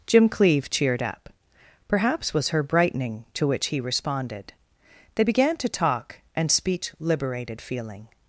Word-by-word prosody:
Jim 225 -1 +8
Cleve 165 -11 +3
cheered 130 -4 +1
up. 115 - -7 0.6
Perhaps 235 +10 +1
was 150 -4 +1
her 155 -2 +1
brightening 130 -8 0
to 150 - 0
which 135 -2 0
he 145 -3 -3
responded. 125 -4 -4 0.6
They 220 - +4
began 260 +8 +3
to 245 - -2
talk 145 - -1 0.2
and 160 -2 +1
speech 185 +2 +1
liberated 130 -8 -3
feeling. 110 -3 -9
145 Hz, 145 wpm, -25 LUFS, 125-180 Hz, 0.6 s, Jim